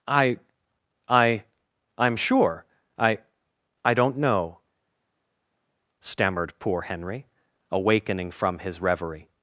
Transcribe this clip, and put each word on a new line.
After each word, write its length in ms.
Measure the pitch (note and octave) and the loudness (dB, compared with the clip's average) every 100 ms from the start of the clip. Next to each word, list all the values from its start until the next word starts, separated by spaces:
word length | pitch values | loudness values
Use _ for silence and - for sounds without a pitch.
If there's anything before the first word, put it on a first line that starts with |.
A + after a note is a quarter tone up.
| - | 0
"I 300 | C#3 C3 A#2 _ _ _ _ _ _ - | 2 2 -2 _ _ _ _ _ _ 2
I 360 | B2 A#2 A2+ - _ _ _ _ - | 4 4 2 -6 _ _ _ _ -2
I'm 180 | B2 | 0
sure 500 | A2+ - C4 F#2 E2 _ _ _ - | 0 0 2 2 0 _ _ _ -2
I 220 | A2+ G#2+ _ _ _ _ _ _ | 0 0 _ _ _ _ _ _
I 100 | A#2+ | 0
don't 240 | A#2+ B2+ C3 | 2 0 0
know," 420 | C#3+ G2+ E2+ E2+ _ _ _ _ _ _ _ _ _ _ _ _ _ _ | 0 0 -2 -10 _ _ _ _ _ _ _ _ _ _ _ _ _ _
stammered 520 | - - G2 F2+ E2+ _ | -14 0 0 0 -6 _
poor 240 | A2 F2+ | -4 -4
Henry, 440 | - F2 F2+ A#2 - _ _ _ _ | -4 -8 -8 -10 -14 _ _ _ _
awakening 600 | G2 G2 A2 - F#2+ F2+ | 0 2 2 0 -4 -6
from 280 | - G2 E2+ | -4 -4 -4
his 220 | F#2 E2+ | -8 -4
reverie. 480 | F#2 F2+ E2 D#2 - _ | -2 -2 -4 -10 -18 _